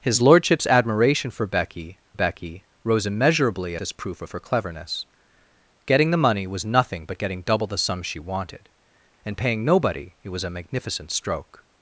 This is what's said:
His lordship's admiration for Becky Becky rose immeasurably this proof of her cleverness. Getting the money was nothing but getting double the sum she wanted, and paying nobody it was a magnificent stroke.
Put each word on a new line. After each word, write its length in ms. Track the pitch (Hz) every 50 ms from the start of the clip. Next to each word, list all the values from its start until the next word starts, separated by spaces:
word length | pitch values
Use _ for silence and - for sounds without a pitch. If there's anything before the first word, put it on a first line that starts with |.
His 180 | - 135 113 117
lordship's 460 | 120 135 165 175 - - 170 - -
admiration 640 | - 127 123 113 113 107 107 117 135 147 - - 123
for 160 | - - 113
Becky 540 | 95 - 90 82 - - 90 82 85 90 _ _ _
Becky 540 | _ - 95 87 - - 90 82 82 92 _ _ _ _ _
rose 220 | 113 113 110 98
immeasurably 680 | 101 101 107 127 151 165 156 143 120 95 95 90 87 85
this 140 | 82 92 -
proof 320 | - - - 98 90 - 85
of 80 | -
her 80 | - 87
cleverness. 680 | - - 127 117 101 90 82 80 82 - 104 - - _ _ _ _ _ _ _ _ _ _ _ _ _ _ _ _
Getting 240 | - 131 139 156 160
the 80 | 170
money 300 | 165 147 123 107 101 95
was 180 | 92 95 92 87
nothing 400 | 107 117 127 127 - 98 85 82
but 140 | 90 92 -
getting 240 | 107 95 92 90 90
double 240 | - 110 107 110
the 100 | 95 101
sum 240 | 92 - - 95 92
she 180 | 90 - - 80
wanted, 480 | 76 87 95 95 92 85 - - _ _ _ _ _ _ _ _ _ _ _ _ _
and 140 | 107 101
paying 260 | - 120 123 113 110 110
nobody 520 | 131 175 190 143 104 82 71 71 90 _ _ _
it 60 | 101
was 140 | 90 90 92
a 60 | 87
magnificent 600 | 87 87 85 - - 127 - 107 - - 80 80
stroke. 520 | - - - 101 85 73 71 _ - - _ _ _ _